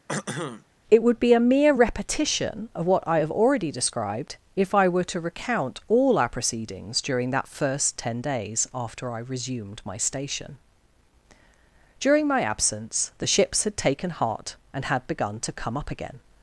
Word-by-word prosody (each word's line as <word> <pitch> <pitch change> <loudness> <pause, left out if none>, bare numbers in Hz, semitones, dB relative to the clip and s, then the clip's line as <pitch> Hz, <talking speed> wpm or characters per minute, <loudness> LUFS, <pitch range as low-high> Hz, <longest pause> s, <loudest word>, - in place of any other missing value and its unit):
It 220 +1 +8
would 240 0 +4
be 240 - +5
a 235 - +8
mere 275 +5 +6
repetition 235 -2 0
of 165 - -4
what 185 0 +3
I 165 0 +3
have 155 +1 -1
already 230 - +2
described 125 0 -3 0.2
if 195 +1 +1
I 195 -2 +6
were 180 0 0
to 180 -1 -5
recount 190 +8 -4
all 245 +1 +5
our 120 -6 +3
proceedings 115 -3 -3
during 125 -2 -2
that 135 - -2
first 140 -1 0
ten 120 0 -5
days 115 -6 -1
after 125 0 -8
I 115 - -7
resumed 120 -3 -8
my - - -10
station. 140 +1 -3 1.4
During 295 +2 +4
my 265 -3 +3
absence 105 - 0
the - - -5
ships - - +4
had 210 0 -3
taken 175 +7 -1
heart 160 - -4 0.2
and 135 -1 -6
had 130 -3 -1
begun 110 -9 -4
to - - -4
come - - -7
up - - -7
again. - - -11
150 Hz, 165 wpm, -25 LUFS, -, 1.4 s, It